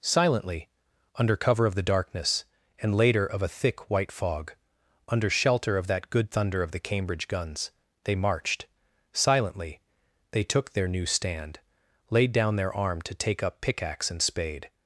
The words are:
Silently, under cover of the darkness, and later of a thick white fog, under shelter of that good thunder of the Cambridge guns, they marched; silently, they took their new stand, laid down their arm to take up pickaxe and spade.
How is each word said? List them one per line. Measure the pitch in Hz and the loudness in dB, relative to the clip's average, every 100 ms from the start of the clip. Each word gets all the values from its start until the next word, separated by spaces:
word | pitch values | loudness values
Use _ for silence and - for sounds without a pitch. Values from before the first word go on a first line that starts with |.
Silently, | - 170 175 117 92 82 - _ _ _ _ | 2 4 4 2 -2 -6 -8 _ _ _ _
under | - 117 | 0 2
cover | 107 - 117 | 4 4 4
of | 113 | 4
the | 95 | 2
darkness, | 95 95 - 90 78 - - _ _ _ | 2 2 0 -4 -2 -4 -6 _ _ _
and | 107 | 0
later | 101 120 110 | 4 4 4
of | 98 98 | 0 -2
a | 95 | -4
thick | - 127 - - | 0 -2 -2 -2
white | 98 98 | -2 -2
fog, | - 92 78 80 - _ _ _ _ - | -4 -4 -2 -8 -16 _ _ _ _ -2
under | 117 107 | 0 2
shelter | - 135 123 - 98 | 2 2 2 0 -2
of | 92 | 0
that | 92 - | -4 0
good | 120 110 | -2 0
thunder | 107 104 92 | 0 0 -2
of | 85 | -4
the | 87 | -6
Cambridge | - 101 92 82 - | -4 -4 -4 -6 -6
guns, | 95 82 78 - _ _ _ | -6 -6 -10 -10 _ _ _
they | - | -4
marched; | 98 101 82 - - - _ _ _ _ | 0 0 0 -4 -6 -8 _ _ _ _
silently, | - - 135 101 92 82 78 _ _ _ _ _ | 0 2 2 0 -6 -10 -12 _ _ _ _ _
they | 110 | -2
took | 101 139 - | 2 0 0
their | - 92 | -2 0
new | 90 87 | -2 -2
stand, | - 95 80 78 - _ _ _ _ _ | -2 -2 -6 -10 -16 _ _ _ _ _
laid | 113 127 | 2 4
down | 117 107 | 4 2
their | 104 95 | 2 0
arm | 101 98 85 | 0 -2 -2
to | - | -8
take | 98 - 101 | -4 -2 0
up | 95 _ | -4 _
pickaxe | - - 80 73 - | -4 -2 -4 -4 -6
and | 85 | -2
spade. | - - 80 73 - _ | -4 -2 -6 -6 -14 _